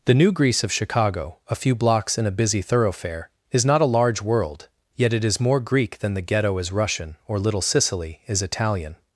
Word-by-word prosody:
The 125 - +6
New 175 +9 +6
Greece 140 - +2
of - - -3
Chicago, - - -1
a - - -3
few 130 -2 0
blocks 115 -3 +1
in 115 - -1
a 105 - 0
busy 105 0 0
thoroughfare, 90 -7 -2 0.2
is 125 -2 +3
not 145 +3 +4
a - - +6
large 120 -4 +2
world, 105 -8 -2 0.3
yet 120 -2 +1
it 115 -1 0
is 105 -4 +1
more 130 +3 +2
Greek 125 -1 -1
than 105 -2 -3
the 95 - -5
Ghetto 105 +1 0
is 90 0 -4
Russian 90 -6 -3
or 105 - -3
Little 100 -1 -1
Sicily 85 - +1
is 100 -2 0
Italian. 95 -4 -3
110 Hz, 210 wpm, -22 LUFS, 95-120 Hz, 0.3 s, The